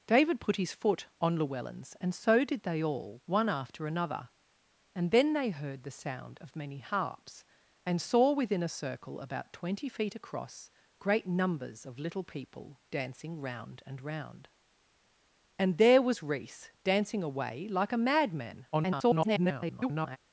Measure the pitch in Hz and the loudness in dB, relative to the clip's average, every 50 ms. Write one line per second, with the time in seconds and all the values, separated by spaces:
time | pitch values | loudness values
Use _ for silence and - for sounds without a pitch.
0 | _ - 220 254 311 311 311 226 - - 202 - 185 - - _ - 208 180 - | _ 6 6 6 6 6 2 0 0 -2 0 0 -2 -4 -4 _ 0 0 0 0
1 | - - _ _ 165 165 170 160 156 139 139 123 120 123 - - 135 - - - | -4 -16 _ _ 0 0 2 2 0 -2 -2 -6 -6 -8 -10 -10 -14 -14 -12 -4
2 | - 180 180 - - 226 220 240 285 262 294 214 - 180 165 156 160 156 147 120 | -4 -4 -4 0 4 6 6 6 4 2 -2 -4 -2 -2 -2 0 0 0 -2 -2
3 | 90 101 104 123 _ - 175 208 226 220 160 139 123 - - - 156 151 160 175 | -6 -8 -12 -14 _ 0 0 2 2 2 0 -2 -4 -8 -8 -8 -6 -4 -2 -2
4 | 175 151 - - 127 - _ _ _ _ _ _ _ _ _ _ _ _ _ 190 | -2 -2 -4 -8 -8 -14 _ _ _ _ _ _ _ _ _ _ _ _ _ -2
5 | 175 170 190 240 277 302 302 302 269 226 170 139 147 143 135 135 123 143 - - | 0 6 6 6 6 6 2 2 0 -2 -2 -4 -6 -6 -8 -8 -10 -12 -12 -8
6 | - 143 131 123 120 120 127 - 175 139 _ 160 147 143 139 139 117 - 208 196 | -6 -6 -6 -6 -10 -14 -14 -16 -16 -12 _ -8 -8 -8 -10 -12 -8 -4 -2 -2
7 | 165 131 - - _ - - - - _ _ _ _ _ _ _ _ 180 175 170 | -2 -2 -6 -10 _ -20 -20 -20 -20 _ _ _ _ _ _ _ _ -2 0 0
8 | - - - 240 247 285 294 277 254 196 202 175 175 165 - - - 131 127 - | 0 2 4 6 6 6 4 2 0 0 0 0 0 -4 -4 -6 -6 -6 -6 -8
9 | - 135 143 - 135 123 135 127 - _ - - - 175 196 - - 262 - - | -10 -10 -10 -10 -8 -6 -6 -6 -6 _ -14 -8 -4 -4 -4 -4 -4 -8 -4 -4
10 | 214 202 - 226 - - - 123 123 - - - - - _ _ _ _ _ _ | -4 -4 -4 -10 -12 -8 -8 -8 -8 -8 -12 -18 -20 -20 _ _ _ _ _ _
11 | - 196 208 226 - 185 175 180 185 185 175 139 123 123 110 110 - 135 120 131 | 0 2 2 2 2 0 2 2 4 2 2 0 -4 -8 -10 -12 -14 -12 -10 -6
12 | 147 165 - 190 175 - - 147 127 _ - 131 - - 143 _ _ _ - 143 | -6 -4 -4 -6 -8 -6 -8 -10 -10 _ -12 -14 -14 -14 -16 _ _ _ -4 -4
13 | 131 131 135 - - 156 170 156 139 131 123 117 113 131 127 123 - 135 135 131 | -4 -4 -8 -10 -10 -10 -8 -6 -6 -6 -6 -6 -10 -12 -14 -16 -12 -12 -12 -8
14 | 131 147 156 156 131 123 120 - 139 - _ _ _ _ _ _ _ _ _ _ | -8 -6 -6 -6 -8 -8 -12 -18 -20 -20 _ _ _ _ _ _ _ _ _ _
15 | _ _ _ _ _ _ _ _ _ _ _ - 190 190 170 151 214 240 254 269 | _ _ _ _ _ _ _ _ _ _ _ 0 2 2 6 8 8 10 10 8
16 | 247 247 233 - 160 143 147 127 - - - - - - _ _ _ 190 190 202 | 8 4 0 0 -2 -2 -2 -2 -4 -10 -16 -18 -20 -20 _ _ _ 2 2 2
17 | 208 - - 208 175 147 135 135 131 113 113 131 180 220 196 180 202 - 240 233 | 2 0 -2 -2 -2 -2 -2 -4 -4 -4 -6 -8 -8 -4 0 0 0 0 0 0
18 | 233 254 285 320 302 220 160 143 117 107 - - 123 _ - 156 160 185 165 139 | 2 2 4 2 2 2 0 -4 -6 -6 -10 -14 -10 _ 0 2 2 2 0 4
19 | - 240 170 160 160 220 214 202 180 180 143 120 180 165 - - 226 262 147 156 | 4 4 4 6 4 4 4 4 4 2 2 0 -4 -6 -4 -4 -4 -2 0 -2
20 | 156 151 131 - _ _ | -4 -4 -6 -14 _ _